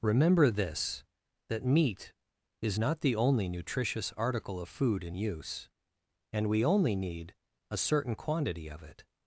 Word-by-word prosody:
Remember 145 +8 +6
this, 95 -8 -2 0.4
that 110 -1 -3
meat 130 - +2 0.5
is 110 -2 -1
not 145 +9 0
the 135 -7 +2
only 115 -4 +3
nutritious 100 +5 -3
article 110 -5 -2
of 85 - -8
food 110 -8 0
in 85 0 -8
use, 95 -4 -5 0.6
and 105 -1 0
we 110 +2 +3
only 175 - +4
need 85 -3 -6 0.3
a - - -5
certain 145 -6 +1
quantity 140 - -3
of 75 +1 -12
it. 75 -1 -18
110 Hz, 150 wpm, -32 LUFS, 95-130 Hz, 0.6 s, Remember